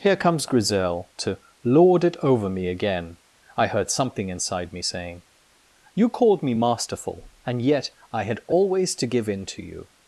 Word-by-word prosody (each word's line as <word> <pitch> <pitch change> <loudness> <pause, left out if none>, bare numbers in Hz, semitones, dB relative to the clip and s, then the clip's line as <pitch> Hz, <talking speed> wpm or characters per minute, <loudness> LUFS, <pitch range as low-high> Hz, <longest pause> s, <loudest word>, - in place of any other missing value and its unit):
'Here 200 -1 +5
comes 170 -5 +1
Grizel 95 -7 0
to - - -4 0.3
lord 175 +7 +7
it 170 -1 +2
over 125 -8 +3
me 95 -1 -4
again,' 90 -2 -3 0.4
I - - +3
heard - - -1
something 115 -7 -2
inside 90 -1 -4
me 90 - -10
saying. 90 0 -5 0.7
You 220 +6 +4
called 225 -5 +3
me 130 -5 -1
masterful, 115 0 -3
and 125 -1 -3
yet 140 +1 +1 0.2
I - - -2
had - - -5
always 185 +1 +2
to 135 -7 -2
give 120 -3 -2
in 95 -2 -4
to - - -10
you. - - -15
120 Hz, 175 wpm, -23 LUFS, -, 0.7 s, lord